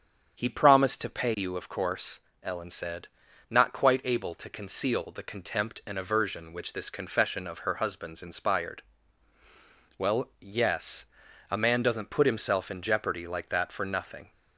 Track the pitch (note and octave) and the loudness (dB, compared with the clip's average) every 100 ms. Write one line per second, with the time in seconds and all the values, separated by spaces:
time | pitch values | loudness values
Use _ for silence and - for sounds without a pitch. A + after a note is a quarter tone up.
0 | _ _ _ - A#2+ - D3 C3+ C3+ - | _ _ _ -4 -4 6 10 10 6 0
1 | - - B2 G#2+ F#2 F2+ - - F#2 F#2 | -6 -2 -2 0 -2 -4 -4 -2 -2 -2
2 | - - _ _ F#2+ F2+ F2 - F2 E2+ | -8 -12 _ _ -6 -6 -8 -8 -8 -8
3 | - _ _ - _ A#2 B2 - C3+ C3 | -12 _ _ -20 _ 4 4 4 4 4
4 | B2+ A#2+ F#2 E2+ G2+ - G2 - C3+ G#2+ | 0 -2 -2 -8 -12 -10 -8 -2 0 0
5 | - - - G2+ - A2 A2 - - G2 | -2 -10 -10 -10 -6 -4 -4 -6 -8 -8
6 | F#2+ A2 G2+ E2+ E2 E2+ - F#2+ - - | 0 0 0 -4 -10 -10 -8 -8 -8 -10
7 | F#2 - G#2+ F#2+ F2+ E2 - F2 A2 F2+ | -2 0 0 -2 -8 -6 -4 -2 -4 -4
8 | E2+ E2 F2 - G#2 F#2+ E2+ - - _ | -10 -10 -12 -4 0 0 -2 -10 -18 _
9 | _ _ _ _ - - - - _ - | _ _ _ _ -20 -20 -20 -20 _ -2
10 | F#2+ A2+ B2+ _ G2 G#2+ A2+ E2 - - | 0 0 -2 _ -6 0 2 0 -4 -6
11 | - - - - - G#2 A2+ B2 A#2+ A2 | -10 -20 -20 -20 -6 0 2 4 2 0
12 | G2+ - C#3 A2+ - G2 - F#2 F2 G#2+ | -2 4 4 4 0 0 0 -8 0 0
13 | G2 E2+ F2 F2 - F2+ F2 - G2 F#2+ | 0 -4 -6 -8 -2 -2 -2 -4 -4 -4
14 | - D#2 - _ _ | -6 -16 -16 _ _